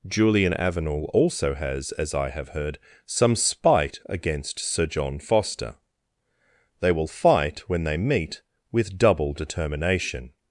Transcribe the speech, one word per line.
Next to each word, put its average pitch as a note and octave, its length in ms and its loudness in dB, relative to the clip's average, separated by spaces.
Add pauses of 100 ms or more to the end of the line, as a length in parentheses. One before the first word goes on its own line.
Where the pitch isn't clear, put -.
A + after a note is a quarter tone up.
Julian G#2 460 4
Avenel D#2+ 600 -2
also A#2 400 2
has, C2+ 400 -4
as D2+ 200 -4
I C#2 160 -2
have C#2 200 -10
heard, D2 300 -6 (260)
some A#2+ 300 2
spite G#2 640 2 (100)
against D#2 500 -4
Sir - 280 -2
John C#2+ 320 -4
Foster; F#2+ 560 -2 (1040)
they F2+ 120 2
will D#2+ 160 0
fight, E2+ 520 2 (100)
when F2 140 0
they D#2 140 0
meet, G2+ 440 -2 (300)
with G2+ 260 -2
double D#2+ 340 4
determination. D2+ 1000 -4 (160)